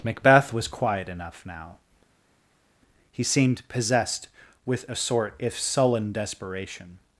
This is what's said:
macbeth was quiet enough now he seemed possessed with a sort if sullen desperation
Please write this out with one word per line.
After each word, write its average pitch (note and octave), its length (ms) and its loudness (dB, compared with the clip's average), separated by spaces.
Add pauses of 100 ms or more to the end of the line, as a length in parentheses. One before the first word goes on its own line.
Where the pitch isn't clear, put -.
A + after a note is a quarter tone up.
macbeth C3+ 480 6
was A2+ 160 -4
quiet G2+ 400 -2
enough F2 380 -12
now E2+ 300 -14 (1400)
he - 120 -4
seemed C3 460 2
possessed A#2+ 600 -2 (360)
with B2+ 240 -2
a A#2 60 -8
sort A2 420 -2
if A#2+ 220 -4
sullen A#2 520 2
desperation F#2+ 880 -8 (220)